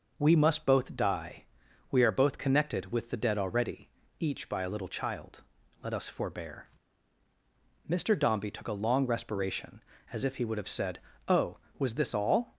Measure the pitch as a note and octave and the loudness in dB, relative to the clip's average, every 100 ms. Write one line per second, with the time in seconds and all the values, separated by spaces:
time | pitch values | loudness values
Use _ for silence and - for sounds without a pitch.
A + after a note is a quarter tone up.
0 | _ _ D3 E3 D3+ D#3 - C3+ - B2 | _ _ 4 6 6 4 4 4 2 -2
1 | G#2 F2+ D#2+ - _ _ _ _ _ C3 | 0 0 -6 -14 _ _ _ _ _ 4
2 | A#2 G2+ C#3+ - C#3 C3+ D3 G2+ F#2 A#2 | 4 4 2 2 2 2 2 -4 -2 -4
3 | - A2 A2+ G#2 F#2+ A2+ A2+ E2+ - _ | -4 -2 0 0 0 0 -2 -6 -14 _
4 | _ _ D#3 C3+ - G2 F#2 G#2 F#2 - | _ _ -4 -4 -4 -2 -2 -4 -6 -6
5 | A#2+ G2 - - _ _ _ _ A#2 G#2+ | -6 -6 -10 -20 _ _ _ _ -6 -6
6 | - - G2+ F2+ E2 - - _ _ _ | -6 -6 -6 -6 -10 -12 -18 _ _ _
7 | _ _ _ _ _ _ _ _ - E3+ | _ _ _ _ _ _ _ _ -4 -2
8 | - F3+ C3+ A2 G#2 - - G#2 G#2+ C3 | 0 2 2 2 -2 -6 -8 -2 0 2
9 | B2 A#2 - G2 G2 - - - _ - | 2 -2 -2 -2 -2 -4 -10 -20 _ -20
10 | - A2+ B2+ - A2+ G#2 G2 - F#2+ F2+ | -10 -2 -2 -2 -4 -2 -4 -2 -2 -4
11 | - - - F3 F#2+ - _ _ C3 A#2 | -16 -18 0 0 0 -6 _ _ -2 0
12 | C#3 G#2+ G#2 G3 A#3+ | 0 0 2 0 0